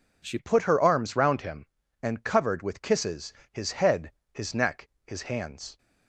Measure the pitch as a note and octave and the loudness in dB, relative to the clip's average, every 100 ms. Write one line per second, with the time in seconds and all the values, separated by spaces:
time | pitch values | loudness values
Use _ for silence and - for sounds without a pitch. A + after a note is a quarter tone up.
0 | _ _ - A#2 - A3+ - D#3+ E3 D3+ | _ _ -10 -10 2 2 4 6 6 4
1 | A2 B2 C#3+ C#3 F#2+ D2+ - _ _ _ | 0 2 2 2 -4 -10 -16 _ _ _
2 | A#2+ A2+ - A3 B2 F#2 G2 - - G#3+ | -6 -4 2 2 2 -2 -4 -8 -2 0
3 | G2 D#2 - _ _ - G2+ - F#3 G2+ | 0 -8 -12 _ _ -8 -8 2 2 2
4 | D#2 _ _ - G#2+ A#2 B2 - - _ | -4 _ _ -10 -6 0 -2 -2 -20 _
5 | - F#2+ - B2 E2 C2+ - - _ _ | -14 -12 -6 -6 -8 -12 -18 -18 _ _